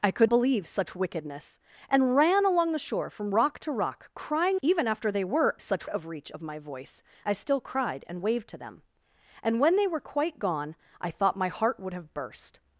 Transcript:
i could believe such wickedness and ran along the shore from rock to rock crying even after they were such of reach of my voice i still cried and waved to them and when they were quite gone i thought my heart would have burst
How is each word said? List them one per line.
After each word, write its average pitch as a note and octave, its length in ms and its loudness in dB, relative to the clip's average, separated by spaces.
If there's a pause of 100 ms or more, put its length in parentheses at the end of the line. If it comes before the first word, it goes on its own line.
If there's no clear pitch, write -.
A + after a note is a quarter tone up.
i G3+ 80 4
could A3+ 200 4
believe A#3+ 400 2
such - 260 0
wickedness D3+ 640 -4 (300)
and C4 260 4
ran F4 300 6
along F4 260 4
the D#4 80 -2
shore D#3+ 320 -4
from G#3 240 -4
rock C4 260 2
to D4+ 120 -4
rock F3 420 -4
crying F4+ 460 0
even D#4 260 2
after A3 240 0
they G3 140 -2
were A#3+ 380 2
such - 280 0
of E3+ 160 -4
reach D#3+ 260 -10
of D#3 100 -12
my D#3 180 -8
voice C#3+ 420 -8 (220)
i G#3 80 0
still C4 300 2
cried G3+ 440 -4
and F3+ 160 -8
waved A3 280 0
to D#3+ 80 -12
them A2+ 240 -14 (600)
and A#3 200 2
when E4+ 160 4
they G4+ 100 2
were E4+ 140 -2
quite D4+ 380 -4
gone D#3 360 -2 (240)
i E3+ 100 -4
thought F#3+ 280 0
my F#3 100 0
heart A3 320 0
would F#3 140 -8
have F3 200 -12
burst - 460 -8 (200)